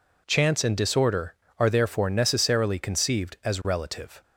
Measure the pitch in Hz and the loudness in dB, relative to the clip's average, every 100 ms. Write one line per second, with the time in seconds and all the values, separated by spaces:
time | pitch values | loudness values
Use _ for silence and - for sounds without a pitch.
0 | _ _ - - 151 147 120 104 104 135 | _ _ -2 2 2 2 0 0 0 2
1 | 131 98 85 _ _ _ 117 117 117 - | 2 0 -6 _ _ _ 2 4 0 0
2 | 98 101 123 127 - 117 110 95 - 92 | 0 0 0 0 0 2 0 -2 -4 -4
3 | - 120 90 - 113 95 95 87 78 - | -2 -2 -4 -6 -6 -4 -2 -4 -4 -10
4 | 76 - _ | -12 -18 _